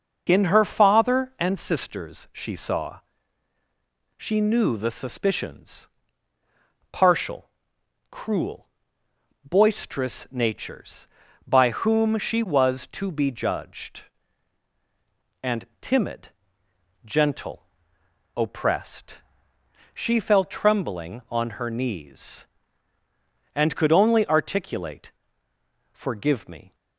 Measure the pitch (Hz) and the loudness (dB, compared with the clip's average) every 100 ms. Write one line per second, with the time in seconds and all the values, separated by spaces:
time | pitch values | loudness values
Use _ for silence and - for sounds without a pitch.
0 | _ _ - 190 185 208 208 - 202 214 | _ _ 2 2 6 4 2 4 6 6
1 | 226 254 254 _ 180 190 - 156 - 101 | 4 0 -2 _ -2 -2 -2 -4 -4 -8
2 | 80 78 - - - 92 - 87 76 92 | -10 -14 -18 -10 -8 -6 -2 -2 -4 -12
3 | _ _ _ _ _ _ _ _ _ _ | _ _ _ _ _ _ _ _ _ _
4 | _ _ - 214 208 240 190 110 110 - | _ _ -4 0 2 2 2 0 -2 -4
5 | 127 - 120 - 82 71 - - - _ | -8 -2 -2 -2 -6 -10 -10 -10 -12 _
6 | _ _ _ _ _ _ _ _ _ - | _ _ _ _ _ _ _ _ _ 4
7 | 185 165 - - _ _ _ _ _ _ | 4 4 -2 -10 _ _ _ _ _ _
8 | _ - - 196 104 69 _ _ _ _ | _ -12 -4 -2 -2 -6 _ _ _ _
9 | _ _ _ _ - 190 214 - - - | _ _ _ _ 0 4 4 2 -8 -4
10 | 127 - - 131 117 107 - - - - | -4 -6 -10 0 0 0 -12 -14 -16 -20
11 | - _ _ _ - 131 127 117 220 220 | -20 _ _ _ 4 4 4 2 0 2
12 | 220 220 - 226 214 143 131 127 - - | 2 0 -2 -2 2 2 2 0 -8 -6
13 | 196 151 139 120 110 87 76 - - - | -6 -2 -2 0 -2 -4 -8 -16 -16 -16
14 | - _ _ _ _ _ _ _ _ _ | -20 _ _ _ _ _ _ _ _ _
15 | _ _ _ _ 127 117 - _ - 254 | _ _ _ _ -4 -4 -6 _ 0 0
16 | 139 67 - _ _ _ _ _ _ _ | 0 -6 -18 _ _ _ _ _ _ _
17 | 110 147 147 - 90 - _ _ _ _ | -2 2 2 0 -10 -12 _ _ _ _
18 | _ _ _ - 113 - 117 80 - - | _ _ _ -4 -4 0 0 0 -6 -16
19 | - - _ _ _ _ _ _ _ - | -18 -20 _ _ _ _ _ _ _ -8
20 | - 233 - 202 185 - 208 214 135 90 | 0 0 4 2 2 2 2 2 -2 -4
21 | 82 120 - 120 117 104 120 117 127 90 | -6 -10 -4 -2 -2 -4 -4 -2 -2 -4
22 | 73 67 - - - _ _ _ _ _ | -10 -14 -14 -14 -20 _ _ _ _ _
23 | _ _ _ _ _ 151 151 - 156 165 | _ _ _ _ _ -2 -2 2 4 4
24 | 220 226 208 156 - 196 - 110 82 73 | 4 2 2 0 0 -6 -4 -6 -6 -10
25 | - _ _ _ _ _ _ _ _ _ | -18 _ _ _ _ _ _ _ _ _
26 | 139 110 139 123 - 80 98 _ _ | -8 -4 -2 -2 -4 -16 -18 _ _